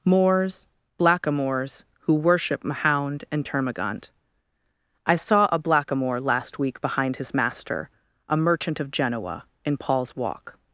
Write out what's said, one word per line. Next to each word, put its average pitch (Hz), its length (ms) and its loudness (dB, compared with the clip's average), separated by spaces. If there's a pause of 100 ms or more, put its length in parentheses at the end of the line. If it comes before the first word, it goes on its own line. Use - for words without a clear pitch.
"Moors, 185 600 2 (320)
blackamoors 143 840 0 (180)
who 156 140 4
worship 165 480 0
Mahound 143 680 -2
and 151 140 -2
Termagant. 117 680 -4 (960)
I 175 100 4
saw 208 360 4
a 165 60 0
blackamoor 135 640 0
last 127 360 -2
week 135 220 -2
behind 131 380 -2
his - 160 -8
master, 123 560 -2 (380)
a 156 80 0
merchant 160 440 0
of 139 120 -6
Genoa, 110 520 -4 (220)
in 147 100 0
Paul's 131 400 -2
Walk. - 420 -8 (160)